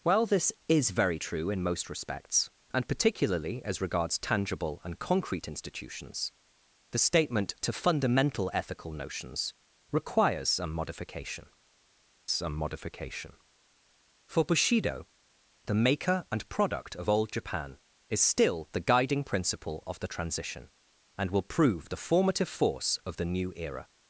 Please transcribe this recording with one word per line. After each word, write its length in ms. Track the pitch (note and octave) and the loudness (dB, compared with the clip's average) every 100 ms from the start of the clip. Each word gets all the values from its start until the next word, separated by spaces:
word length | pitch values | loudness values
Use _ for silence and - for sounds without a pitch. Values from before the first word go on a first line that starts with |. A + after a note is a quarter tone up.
While 220 | E3+ G3+ | 4 2
this 260 | A3+ G3 - - - | 4 2 2 -2 4
is 220 | D#3+ - | 4 4
very 300 | F2+ F#2+ D#2+ | 2 2 2
true 340 | - E2 E2+ | -2 -2 0
in 100 | G2 | 0
most 280 | F2+ F2 - | 0 -2 -4
respects, 640 | D#2+ - C#2 - - - _ _ | -10 -8 -8 -2 0 0 _ _
and 140 | B2+ - | -4 -2
particularly 760 | C3 A#3 - B2 F2 D#2 B2 | 2 2 2 2 2 0 -4
as 160 | G#2+ F#2+ | -4 -2
regards 360 | F#2 F2+ E2 - | 0 0 0 -2
tangible 640 | - G#2+ G2+ F2 D#2+ D2+ | 0 0 0 -2 -4 -4
and 120 | F2+ E2 | -10 -8
concrete 520 | - F#2+ - F2 - | 0 0 0 -6 -6
institutions, 840 | D2 - - - - D#2+ - - _ _ _ _ _ _ | -10 -10 -12 -12 -14 -12 -8 -10 _ _ _ _ _ _
the 60 | A#2+ | -2
statement, 580 | - E3+ D#3 A#2 G2 - | 4 4 4 0 0 -4
to 100 | - | -4
fundamental 800 | - F3+ D#3 C3 B2+ C#3+ - F#2 | 0 2 2 4 4 4 2 0
ethical 360 | F#2+ - D#2+ E2+ | -2 -4 -8 -8
notions, 600 | D#2 C#2 - C2+ - - - _ _ _ | -8 -8 -8 -8 -6 -8 -10 _ _ _
requires 580 | D3+ - - F#3 E2+ C2 | -4 0 2 2 2 -2
some 240 | - F2 | -2 -2
modification 760 | D#2+ D#2+ - - E2 - - - _ _ _ _ _ _ _ - | -2 -4 -6 -8 -8 -10 -12 -14 _ _ _ _ _ _ _ -6
some 260 | - E2 D2 | -4 -2 0
modification; 800 | D#2 D2+ - - C2+ - - - _ _ _ _ _ _ _ _ _ | -2 -4 -8 -8 -10 -8 -12 -18 _ _ _ _ _ _ _ _ _
for 200 | - D#3 | -2 2
Bushido, 600 | E3+ - A#3 E2+ C2 - _ _ _ _ _ - | 2 4 2 0 -6 -12 _ _ _ _ _ 0
the 80 | |
maker 520 | G#2+ A#2+ C#3+ - F#3 - | 4 4 4 0 -2 -2
and 160 | A2 - | -6 -4
product 480 | - G3+ D2 - - | 0 0 0 -6 -4
of 140 | F2+ | 2
Old 240 | G#2+ A2 | 2 2
Japan, 460 | A2+ - F2 C#2 D2+ _ _ _ | -4 -4 -6 -6 -12 _ _ _
is 140 | G#2+ | 0
still 480 | - - G#3 F2 D#2 | 2 4 4 2 -4
the 140 | F2+ F2 | -2 4
guiding 400 | B2 C3 C#3+ C#3 | 4 4 0 0
principle 580 | G2 F2+ - - D#2 - | 0 0 -4 -6 -6 -6
of 140 | F2+ | -6
the 140 | F2+ | -6
transition 560 | - E2 E2 - - A#1 _ _ _ _ - | -4 -4 -4 -6 -10 -16 _ _ _ _ -6
and 140 | G2 | 0
will 180 | G2 - | 0 0
prove 400 | - D3 F2 - | 4 4 4 -4
the 140 | - | -10
formative 460 | - E3+ F#3+ - F3+ | 2 4 4 2 -4
force 480 | - A#2 C2 - - - | 2 2 2 -4 -4 -6
of 120 | E2 | -4
the 80 | F2 | -2
new 260 | F2+ F#2 - | 0 -2 -6
era. 320 | D#2+ C2 - _ | -8 -8 -12 _